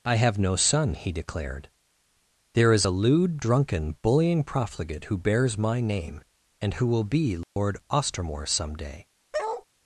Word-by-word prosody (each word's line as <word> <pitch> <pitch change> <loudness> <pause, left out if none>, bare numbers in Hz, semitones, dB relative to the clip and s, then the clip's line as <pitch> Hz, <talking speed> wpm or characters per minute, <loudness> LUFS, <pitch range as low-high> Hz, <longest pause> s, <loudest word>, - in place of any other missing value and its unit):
"I 120 0 +2
have 115 -2 +3
no 95 -1 +1
son," 145 - +4
he - - -6
declared, 70 0 -8 0.8
"there 115 -1 +6
is 105 -3 +5
a 100 - +3
lewd, 150 - +3
drunken, 115 - 0
bullying 155 +6 +3
profligate 90 - -5
who 105 - -3
bears 105 +4 +1
my 110 +3 0
name, 100 -7 -4 0.4
and 100 -2 -2
who 125 - 0
will 115 -1 +1
be 135 - 0
Lord 100 +4 -4
Ostermore 85 - -2
some 80 -1 0
day. 75 -3 -13
105 Hz, 150 wpm, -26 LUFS, 90-125 Hz, 0.8 s, there